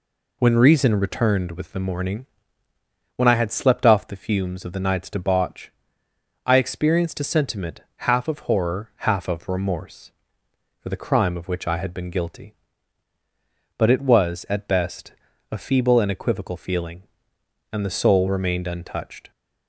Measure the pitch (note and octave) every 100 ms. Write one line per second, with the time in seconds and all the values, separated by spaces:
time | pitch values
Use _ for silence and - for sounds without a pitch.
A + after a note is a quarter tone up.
0 | _ _ _ _ B2 A#2 B2+ D#3 A#2+ G#2
1 | G2 - A2+ G2+ F2 E2 F2 F#2+ F#2+ F2+
2 | F#2 G#2 C3 _ _ _ _ _ _ _
3 | _ - B2 A#2 A2+ - C3 B2 A#2+ G#2+
4 | - G2 - G2+ F#2 F2+ F2+ F#2+ F#2+ F#2+
5 | - G2+ F#2 F#2 F#2 - - _ _ _
6 | _ _ _ _ - C3 B2+ - D3+ E3+
7 | E3+ - C#3+ D#3+ C#3 G#2 E2+ - _ _
8 | - B2 C#3 D3 - G#2 E2+ F#2 A2+ _
9 | - G2 - E2 - F#2 G2 E2+ F2 -
10 | - _ _ _ _ _ _ _ - G2
11 | - B2+ F#2+ F2 E2+ F2+ - E2+ F#2 F2+
12 | F2+ F2 E2+ - G2 _ _ _ _ _
13 | _ _ _ _ _ _ _ - A2 B2+
14 | C3+ A2+ F2 F2 - G#2 - F#2 F2 -
15 | - _ _ _ _ - - C3 B2 B2
16 | G2+ G2 - G#2+ - F2 - F2+ E2+ E2+
17 | _ _ _ _ _ _ _ G#2+ G2+ -
18 | A2+ F#2+ F#2+ F#2+ F#2 F2+ F2 F2 F2 E2+
19 | - - - _ _ _